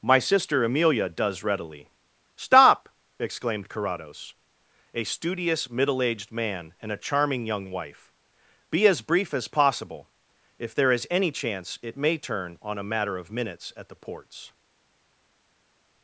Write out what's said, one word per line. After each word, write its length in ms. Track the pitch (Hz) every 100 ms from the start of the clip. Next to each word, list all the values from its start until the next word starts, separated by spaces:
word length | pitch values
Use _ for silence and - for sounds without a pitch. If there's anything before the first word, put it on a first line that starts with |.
My 140 | 113 131
sister 460 | - 196 - 143
Amelia 460 | 117 139 165 123 95
does 340 | 85 107 92
readily" 480 | 104 98 82 73 71 _ _ _ _
"Stop!" 540 | - - 254 262 - - _ _ _
exclaimed 500 | 117 - 123 107 92
Carrados. 640 | 113 101 85 78 76 - - _ _ _ _ _
"A 80 | 117
studious 680 | 110 - 165 180 170 160 -
middle 320 | 120 135 131
aged 300 | 123 110 -
man 420 | 113 110 95 82 _
and 120 | 110
a 60 | 104
charming 480 | - 143 147 127
young 240 | 113 104 95
wife! 420 | 92 78 - - _ _ _ _ _ _
Be 160 | 170 208
as 160 | 147
brief 280 | 117 175 196
as 160 | 135 -
possible. 600 | 156 143 - 90 80 - _ _ _ _ _
If 160 | 113
there 180 | - 135
is 140 | 123 -
any 200 | 185 185
chance 460 | - 123 98 90 -
it 140 | 117 139
may 200 | 147 165
turn 400 | - 104 90 85
on 160 | 104 104
a 100 | 101
matter 260 | 110 104
of 140 | 92 90
minutes 440 | 113 113 87 - -
at 120 | 98
the 60 |
ports. 580 | 92 - 85 - - - _ _ _ _ _ _ _ _ _ _ _ _ _ _ _